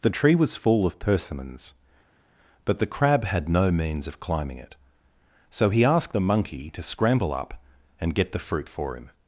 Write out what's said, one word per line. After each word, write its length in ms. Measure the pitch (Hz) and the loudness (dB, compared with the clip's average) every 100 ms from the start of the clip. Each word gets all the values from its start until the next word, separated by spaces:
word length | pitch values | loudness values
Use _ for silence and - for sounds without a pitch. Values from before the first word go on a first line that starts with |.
The 80 | 113 | 0
tree 240 | - 143 | 2 4
was 220 | 170 151 | 4 2
full 320 | - 110 113 92 | 0 2 2 2
of 100 | - | -2
persimmons, 760 | - 98 - 69 65 64 - _ _ _ _ _ _ _ _ _ - | 0 0 0 -8 -12 -12 -16 _ _ _ _ _ _ _ _ _ -4
but 120 | 98 | -2
the 80 | 107 | -2
Crab 380 | - 143 143 | 2 2 2
had 240 | 98 92 78 | 0 -2 0
no 240 | 87 95 | 2 2
means 340 | 85 80 76 73 | 2 0 -4 -8
of 140 | - | -10
climbing 380 | - 80 71 64 | -4 -4 -4 -10
it, 180 | 60 - _ _ _ _ _ _ _ | -16 -20 _ _ _ _ _ _ _
so 200 | - 104 | 0 2
he 120 | 110 | 4
asked 320 | 120 165 - | 4 4 0
the 160 | 104 92 | 0 2
Monkey 440 | 107 95 69 73 | 2 0 -8 -12
to 100 | - | -6
scramble 500 | - - 110 127 90 | -4 0 2 2 0
up 220 | 67 - - - _ _ _ | -4 -8 -14 -18 _ _ _
and 140 | 82 82 | -2 0
get 160 | 92 | -2
the 80 | 85 | -4
fruit 280 | - 80 71 | -4 -6 -6
for 300 | - 71 62 | -8 -8 -8
him. 140 | 64 _ | -14 _